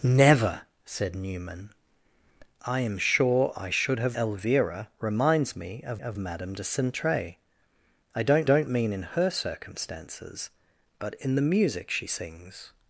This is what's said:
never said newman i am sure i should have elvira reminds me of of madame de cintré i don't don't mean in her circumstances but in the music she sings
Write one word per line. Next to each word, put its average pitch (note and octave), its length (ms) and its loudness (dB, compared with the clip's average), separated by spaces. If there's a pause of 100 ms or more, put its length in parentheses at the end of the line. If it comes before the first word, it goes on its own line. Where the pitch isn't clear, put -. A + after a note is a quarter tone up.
never C3 580 6 (220)
said F#2 320 -4
newman F#2 600 -8 (880)
i B2+ 140 -2
am A2 180 -2
sure B2+ 580 2
i F#2+ 140 -8
should B2 300 -2
have A#2+ 180 -2
elvira G#2+ 720 0 (100)
reminds C3 560 2
me G2 300 -10
of B2 160 -6
of G#2+ 160 -8
madame F#2 360 -6
de G2 100 -8
cintré B2+ 760 -2 (760)
i A2+ 100 -2
don't C#3+ 260 4
don't C#3+ 280 4
mean A#2 240 2
in F#2+ 100 -4
her F3 280 0
circumstances F2 1160 -10 (520)
but G#2 140 -6
in C3+ 200 -2
the C#3 80 4
music D3+ 480 2
she - 160 -4
sings F2 680 -10 (180)